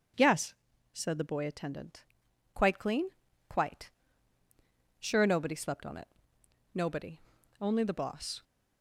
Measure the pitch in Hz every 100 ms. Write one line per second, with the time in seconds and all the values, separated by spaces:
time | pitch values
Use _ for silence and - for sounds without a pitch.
0 | _ - 269 185 - - _ _ _ -
1 | - 156 151 147 147 - 147 147 160 -
2 | _ _ _ _ _ - 196 196 208 233
3 | 370 _ _ _ _ - 151 - - _
4 | _ _ _ _ _ _ _ _ _ _
5 | - 220 208 175 160 156 - 139 - 165
6 | - _ _ _ _ _ _ 185 170 156
7 | - 165 - _ _ _ 202 220 214 165
8 | 135 - - - _ _ _ _